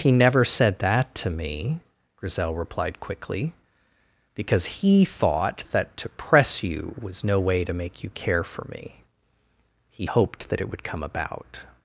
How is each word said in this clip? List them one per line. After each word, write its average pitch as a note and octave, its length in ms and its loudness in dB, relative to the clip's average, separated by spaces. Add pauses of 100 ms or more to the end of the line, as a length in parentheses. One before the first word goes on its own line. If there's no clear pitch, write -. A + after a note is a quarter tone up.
"He C#3 100 6
never B2 320 6
said A2+ 360 4
that G#2+ 360 0
to - 140 -2
me," E2 500 -4 (380)
Grizel E2+ 380 -2
replied E2+ 440 -6
quickly. G2+ 540 -6 (800)
"Because - 480 0
he G3 240 6
thought F2 640 -2
that - 280 -2
to - 100 -8
press - 540 2
you E2 360 -6
was F#2 240 -8
no G2+ 160 2
way F#2 280 2
to F2 80 -4
make F2 280 -8
you - 80 -8
care F2 340 0
for - 260 -10
me. - 340 -16 (880)
He F#2+ 140 -6
hoped - 460 0
that - 100 -2
it F#2+ 100 -6
would - 140 -12
come D2+ 200 -8
about." - 580 -10 (240)